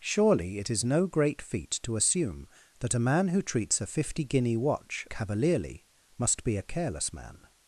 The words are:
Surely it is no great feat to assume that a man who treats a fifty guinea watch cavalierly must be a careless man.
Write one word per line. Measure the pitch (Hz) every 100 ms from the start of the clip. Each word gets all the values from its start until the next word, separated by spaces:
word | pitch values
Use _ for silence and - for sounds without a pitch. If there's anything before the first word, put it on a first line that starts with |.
Surely | - - 214 147 87 101
it | 98
is | 107
no | 120 147
great | 185 156 147 -
feat | - 101 73 -
to | -
assume | 110 - 180 131 73 69 - - _
that | 117
a | 120
man | 120 151 190
who | 190
treats | - 120 101 -
a | 104
fifty | - 151 -
guinea | 139 135 120 113
watch | 139 120 - -
cavalierly | - - 104 104 151 156 73 58 _ _ _ -
must | 117 -
be | - 101
a |
careless | - 165 160 78 -
man. | 73 - 87 - _